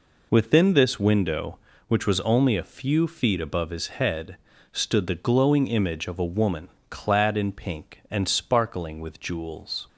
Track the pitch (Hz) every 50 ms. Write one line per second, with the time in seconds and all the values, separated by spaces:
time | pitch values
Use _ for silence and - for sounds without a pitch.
0 | _ _ _ _ _ _ 120 113 104 - 143 160 180 196 185 147 127 123 - -
1 | 101 104 107 104 92 82 78 78 82 82 85 _ _ _ _ _ _ _ 113 110
2 | - 107 95 95 - 113 113 127 139 131 110 90 80 - - - - 135 147 160
3 | 170 160 - - - 113 95 85 80 73 - 87 85 80 85 82 - - - -
4 | 135 107 82 80 82 - 90 _ _ _ _ _ _ _ _ - - - - 107
5 | 92 85 90 82 - - 120 131 131 143 147 147 135 104 113 110 98 87 82 78
6 | - 92 87 90 90 85 87 104 110 101 87 78 85 - _ _ _ _ - -
7 | - - 101 104 104 107 104 107 101 101 98 - - 95 82 76 - _ - _
8 | _ _ 101 104 95 - - - - _ 123 117 113 107 - 92 85 80 78 78
9 | 80 80 78 - - - 87 82 82 82 80 78 82 - - - - _ _